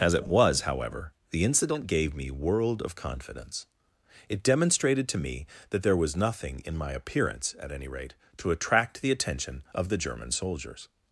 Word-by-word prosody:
As - - +6
it - - 0
was, - - +6
however, 65 -3 -5 0.2
the 85 +2 +1
incident 145 +4 +3
gave 80 -2 +1
me 65 -1 -7
world 105 +11 0
of 85 - -6
confidence. - - -9 0.6
It 105 -2 -4
demonstrated 135 - +4
to - - 0
me 65 +2 -5 0.3
that 105 -2 -1
there 100 -3 +5
was 80 -2 +1
nothing 90 - -2
in 80 -1 -6
my 70 -3 -5
appearance, 65 - -1
at 70 - -10
any 70 -2 -9
rate, 65 - -10 0.2
to - - -3
attract 115 +7 +3
the 135 -1 +2
attention 65 - -2
of 90 0 -2
the - - +1
German - - -5
soldiers. 90 +2 -4
85 Hz, 180 wpm, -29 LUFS, 70-115 Hz, 0.6 s, As